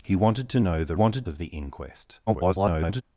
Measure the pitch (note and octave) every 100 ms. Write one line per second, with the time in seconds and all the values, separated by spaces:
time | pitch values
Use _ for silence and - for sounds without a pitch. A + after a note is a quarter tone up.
0 | - F#2+ G#2+ A2+ B2+ B2+ F#2+ D#2+ D#2+ E2
1 | A2 A#2 A#2+ D#2 E2+ D#2+ C#2 - C2 -
2 | - - - - F2+ F#2+ F#2+ D#2+ E2 B2+
3 | -